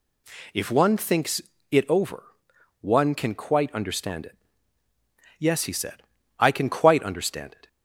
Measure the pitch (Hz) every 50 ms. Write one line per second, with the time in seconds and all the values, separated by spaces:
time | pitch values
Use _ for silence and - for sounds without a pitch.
0 | _ _ _ _ _ - - - - - _ 101 98 - 117 135 175 202 220 202
1 | - - 180 165 151 - - - - _ _ _ _ _ - 135 131 - 160 190
2 | 196 - - - - - _ _ _ _ _ _ _ _ _ _ - 98 110 135
3 | 147 147 143 - - 117 101 - - - 151 147 147 135 - 110 101 92 90 -
4 | - 101 90 80 - - _ _ _ _ _ _ _ _ _ _ _ _ _ _
5 | _ _ _ _ _ - _ _ 156 156 165 - - - 90 - - - - _
6 | _ _ _ _ _ _ _ - 117 135 139 - 139 120 - - - 160 160 143
7 | - 101 92 87 - - - 78 71 69 - _ - _ _ _